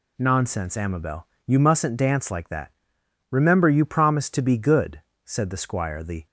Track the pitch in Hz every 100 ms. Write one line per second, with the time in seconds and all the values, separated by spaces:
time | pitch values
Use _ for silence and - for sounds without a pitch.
0 | _ - 131 131 123 110 90 113 101 90
1 | 80 78 - _ - 131 147 160 147 117
2 | 135 139 - 90 82 78 69 _ _ _
3 | _ _ _ 131 156 185 175 147 151 -
4 | 151 151 - - 127 120 135 151 80 76
5 | _ _ - - 98 92 - 95 80 78
6 | 82 82 78